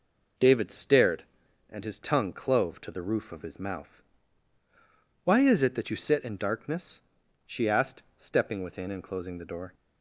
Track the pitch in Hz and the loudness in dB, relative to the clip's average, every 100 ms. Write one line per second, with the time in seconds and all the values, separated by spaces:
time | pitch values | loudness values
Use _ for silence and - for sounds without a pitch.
0 | _ _ _ _ 127 123 98 - - 139 | _ _ _ _ 6 6 0 -6 4 6
1 | 101 80 - _ _ _ _ 104 107 - | 6 0 -10 _ _ _ _ -10 -10 -10
2 | - 147 98 - - 127 90 - - 90 | -2 0 0 -6 0 0 0 -6 -12 -8
3 | 87 110 - 80 80 - 98 85 - _ | -4 -4 -4 -12 -12 -10 -8 -8 -12 _
4 | _ _ _ _ _ _ _ _ _ _ | _ _ _ _ _ _ _ _ _ _
5 | _ _ - 226 277 196 127 127 - 107 | _ _ 2 4 6 4 2 0 -6 -6
6 | - 147 120 101 101 113 - 170 - - | 0 0 0 -4 -4 -4 -4 -8 -8 -20
7 | _ _ _ _ _ - 107 107 135 - | _ _ _ _ _ -2 2 2 0 -8
8 | _ _ - 131 - 101 90 - 92 98 | _ _ -2 -2 0 -6 -6 -8 -8 -8
9 | - 95 90 87 82 85 90 _ _ _ | -8 -8 -8 -10 -10 -10 -12 _ _ _